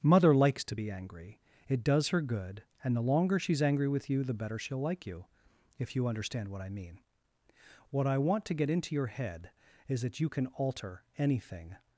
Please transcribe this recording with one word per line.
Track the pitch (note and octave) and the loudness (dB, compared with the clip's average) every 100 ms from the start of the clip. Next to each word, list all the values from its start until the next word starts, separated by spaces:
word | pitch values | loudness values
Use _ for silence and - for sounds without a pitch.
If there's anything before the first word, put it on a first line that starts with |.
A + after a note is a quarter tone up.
Mother | D3 F3+ E3+ | 8 8 8
likes | C#3 C#3 - | 8 6 2
to | - | -8
be | A2 G#2+ | -6 -6
angry, | F#2+ F#2+ F2 F2 - _ _ - | -6 -10 -14 -16 -20 _ _ -4
it | C3 | -2
does | A2 D3 D3 | 4 2 2
her | F3+ | -2
good, | C#3 A2 F#2 G2+ - _ | 0 -4 -4 -12 -18 _
and | C3 | 0
the | A#2+ | 0
longer | A#2+ D3 F3+ F#3+ | 2 2 2 0
she's | - D3+ | 0 2
angry | D3 C#3+ C#3 | 2 2 2
with | C#3 - | 0 0
you | C3+ | -2
the | C3 | -2
better | G#2+ G#2+ A2 | -4 -6 -6
she'll | - C3 | -6 -4
like | D3 F3+ | -4 -4
you, | - E2+ - _ _ _ _ - | -8 -12 -14 _ _ _ _ -8
if | B2 | -4
you | C3 B2 | -2 -2
understand | A2 G#2 B2 G2 | -2 -4 -6 -6
what | G2 | -8
I | F#2+ | -8
mean. | G2+ E2+ F2+ _ _ _ _ _ _ - - _ | -8 -10 -16 _ _ _ _ _ _ -20 -20 _
What | C#3 C3+ | -2 0
I | C3+ | 2
want | D3 G#3 | 2 0
to | - | -2
get | D#3 D3 | -2 0
into | E3+ - | 0 0
your | D3 B2+ | -4 -4
head | - A#2 E2 F2 _ _ - - | -4 -8 -8 -16 _ _ -20 -6
is | C3 | -4
that | B2 - | -4 -2
you | D#3 | -2
can | - B2+ | -2 -4
alter | - C3+ - G2 F2+ _ - | -2 -4 -4 -10 -14 _ -2
anything. | C#3+ B2+ - F2+ E2 F#2+ _ | 0 0 -4 -14 -14 -18 _